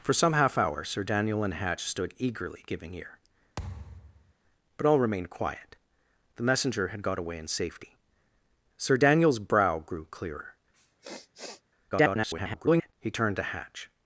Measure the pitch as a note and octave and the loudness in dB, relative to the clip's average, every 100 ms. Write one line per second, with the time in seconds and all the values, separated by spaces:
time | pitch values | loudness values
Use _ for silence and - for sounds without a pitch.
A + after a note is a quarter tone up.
0 | - C3 E3+ D#3 C#3 - F2+ D2 - - | 2 2 4 4 2 2 0 -2 -6 -6
1 | G2+ G#2 A2 G#2+ G2+ F2 F#2+ E2+ - - | -2 0 0 0 -2 -2 -4 -4 -4 -4
2 | F2+ - B2+ A2 E2+ D#2+ - D#2+ D#2+ F2 | -6 -4 -6 -4 -10 -12 -10 -10 -8 -14
3 | - - _ _ _ - - - - - | -14 -20 _ _ _ -10 -10 -12 -14 -18
4 | - _ _ _ _ _ _ - D3 D3 | -20 _ _ _ _ _ _ -2 4 4
5 | A#2 G2 F2+ - E2+ - - - _ _ | 4 0 -6 -4 -4 -4 -16 -20 _ _
6 | _ _ _ - A#2+ C3 C3+ A2 F#2 G#2 | _ _ _ -4 0 2 0 0 -2 -2
7 | F#2+ F#2+ E2+ E2+ D#2+ - E2+ - - _ | -4 -4 -6 -8 -6 -4 -4 -6 -20 _
8 | _ _ _ _ _ _ _ _ - C3 | _ _ _ _ _ _ _ _ 2 6
9 | C#3+ D#3 E3 A#2 G2+ A2 F#2+ E2 D#2 E2+ | 6 8 6 2 2 4 4 2 -6 -10
10 | D#2 - F2+ D2 - _ _ _ _ _ | -10 -10 -8 -8 -14 _ _ _ _ _
11 | - - - - - - _ _ _ F#2+ | -16 -16 -18 -16 -16 -16 _ _ _ 2
12 | D3 G2 A2 E2 F#2 - C#3+ E3 - _ | 4 4 -2 -4 -6 -2 4 4 2 _
13 | A2 - A2 F#2+ - F2 C2 - - _ | -6 0 0 0 -4 -6 -10 -16 -18 _